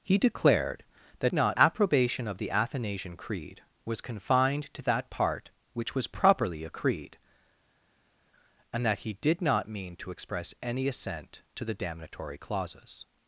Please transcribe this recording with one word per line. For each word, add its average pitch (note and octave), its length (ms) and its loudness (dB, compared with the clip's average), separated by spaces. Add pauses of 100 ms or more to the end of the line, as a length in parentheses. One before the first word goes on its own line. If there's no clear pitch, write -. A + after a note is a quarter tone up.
He F#3+ 140 4
declared G2 640 4 (360)
that B2+ 140 2
not C3 260 2
approbation C3 680 4
of G2+ 120 -6
the G#2+ 120 -4
Athanasian G#2 680 -2
Creed E2+ 460 -6 (220)
was A2+ 160 -4
confined C3 760 0
to - 80 -10
that A#2 280 0
part E2 400 -2 (220)
which A#2 220 -4
was C3 120 0
properly F#2 560 2
a D#2+ 60 -6
Creed, E2 480 -2 (1500)
and A#2+ 140 -2
that G#2+ 140 0
he A2 140 -6
did D#3+ 280 0
not B2 260 0
mean G2 300 -8
to - 140 -8
express - 500 -4
any B2+ 260 -2
assent F2 540 -4 (140)
to - 100 -6
the G#2+ 100 -2
damnatory D#2+ 640 -8
clauses. - 680 -4 (220)